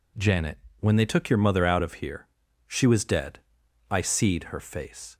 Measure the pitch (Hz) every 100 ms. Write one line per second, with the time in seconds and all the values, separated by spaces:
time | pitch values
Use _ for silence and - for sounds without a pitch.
0 | _ 110 101 92 78 - - _ 107 107
1 | 110 175 - 113 104 95 87 87 82 -
2 | 71 76 _ _ _ _ _ - 131 113
3 | - 87 69 - _ _ _ _ _ 98
4 | - - 107 85 - - - - 64 -
5 | -